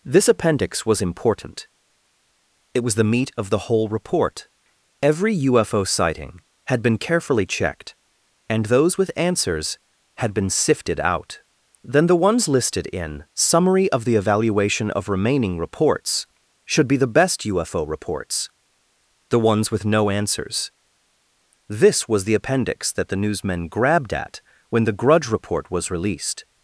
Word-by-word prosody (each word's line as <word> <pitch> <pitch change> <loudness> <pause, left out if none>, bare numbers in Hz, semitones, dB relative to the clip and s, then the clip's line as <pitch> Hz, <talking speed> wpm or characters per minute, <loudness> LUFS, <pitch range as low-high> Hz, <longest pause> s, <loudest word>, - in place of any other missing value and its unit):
This 205 - +5
appendix 165 - +1
was 110 -4 +2
important 90 -4 -3 1.1
it 125 - 0
was 120 -4 0
the 115 - +3
meat 120 +5 0
of 105 -5 -6
the 105 -4 -1
whole 110 -2 +1
report. 110 -1 -3 0.5
Every 170 +10 +2
U 135 - +3
F 110 - -1
O 100 -2 +2
sighting - - -1 0.3
had 125 -3 0
been 115 -2 +1
carefully 165 - 0
checked, - - -4 0.5
and 110 -1 -1
those 145 - +3
with 190 -4 0
answers 165 - -1 0.4
had 110 -4 -3
been 95 -3 -1
sifted - - +1
out. - - -3 0.4
Then 145 +3 +3
the 180 0 +5
ones 205 +5 +3
listed 130 -5 0
in 75 -5 -9
"Summary 185 +3 +4
of 125 -4 -1
the 120 -2 +2
Evaluation 105 0 +1
of 100 +1 -5
Remaining 100 -1 0
Reports" 85 - 0 0.4
should - - +2
be 140 +1 +3
the 130 -4 -1
best 180 0 +4
U 100 -4 -2
F - - -6
O - - -1
reports - - -5 0.8
the 120 - +2
ones 110 -1 +2
with 110 -1 -4
no 105 -1 +2
answers. 105 +1 -2 1.0
This 115 - +4
was 105 -4 0
the 110 +1 +1
appendix 130 +1 -2
that - - -4
the 95 - -3
newsmen 95 -4 -3
grabbed - - +1
at - - -7 0.3
when 115 -1 +2
the 110 -2 -2
Grudge 150 +2 +4
Report 110 -1 -4
was - - -4
released. - - -4
110 Hz, 155 wpm, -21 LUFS, 105-140 Hz, 1.1 s, This